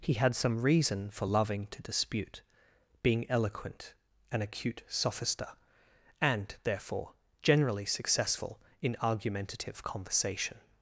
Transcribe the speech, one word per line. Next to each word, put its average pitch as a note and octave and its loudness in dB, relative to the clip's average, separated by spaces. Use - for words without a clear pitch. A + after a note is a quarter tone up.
He D#3+ 2
had A#2+ 4
some A#2 2
reason B2+ 4
for - -4
loving G#2 2
to - -14
dispute, - -4
being A#2 2
eloquent, - -2
an A2+ -2
acute G#2+ -4
sophister, - -4
and, A#2 0
therefore, G2+ -4
generally C3 4
successful - -2
in A#2+ 0
argumentative G#2 -2
conversation. - -4